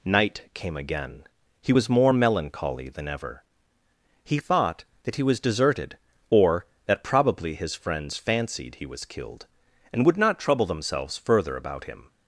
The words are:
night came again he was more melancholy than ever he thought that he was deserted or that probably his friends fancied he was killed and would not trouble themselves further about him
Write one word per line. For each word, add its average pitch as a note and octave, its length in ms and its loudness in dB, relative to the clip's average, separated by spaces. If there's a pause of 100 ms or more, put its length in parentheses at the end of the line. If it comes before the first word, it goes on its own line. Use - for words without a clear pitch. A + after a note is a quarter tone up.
night G2+ 400 0 (100)
came E2+ 240 -8
again C#2+ 460 -8 (380)
he C3 120 0
was B2 180 4
more B2+ 240 6
melancholy D2+ 760 0
than D2 200 -10
ever C#2+ 340 -10 (800)
he D3 160 -2
thought C#3 480 -2 (200)
that - 120 -6
he C#3+ 60 -4
was C3 180 2
deserted A#2+ 560 0 (340)
or F2+ 360 6 (200)
that - 180 2
probably G#2+ 500 0
his D#2+ 200 -6
friends D2+ 420 -6
fancied A2 600 -4
he D2 100 -10
was B1 180 -12
killed A#1+ 420 -14 (460)
and A#2 120 0
would E3+ 140 6
not G#3+ 200 2
trouble A#2 280 2
themselves D2+ 500 -6
further E2 400 2
about C2+ 280 -8
him A1+ 260 -16 (180)